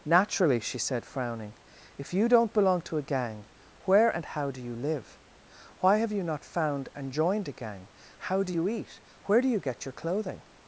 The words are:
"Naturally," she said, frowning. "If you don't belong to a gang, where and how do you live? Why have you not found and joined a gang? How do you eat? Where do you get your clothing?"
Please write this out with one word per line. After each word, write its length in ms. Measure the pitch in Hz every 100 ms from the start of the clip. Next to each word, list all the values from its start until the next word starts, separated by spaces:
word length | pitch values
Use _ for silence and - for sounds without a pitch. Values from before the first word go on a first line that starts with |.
"Naturally," 560 | 147 170 - - 170 120
she 200 | - 120
said, 260 | - 123
frowning. 540 | - 135 120 117 104 - - - -
"If 160 | - -
you 160 | 180 226
don't 260 | 240 233
belong 280 | - 190 180
to 160 | - 156
a 60 |
gang, 420 | 135 139 120 107 104 - - -
where 280 | - 196 226
and 160 | -
how 240 | 156 151 143
do 100 | 131
you 160 | 120
live? 440 | 117 139 151 - - - - - - - -
Why 200 | 185 214
have 140 | 220
you 120 | 208
not 200 | 175 151
found 460 | - 180 156 143 131
and 160 | - 135
joined 360 | 131 165 208 170
a 40 |
gang? 380 | - 113 98 92 - - -
How 240 | - 190
do 100 | 185
you 180 | 170 175
eat? 320 | 226 131 - - -
Where 160 | - 214
do 80 | 262
you 100 | 220
get 260 | - 120
your 80 | -
clothing?" 500 | - 165 202 208 95 - -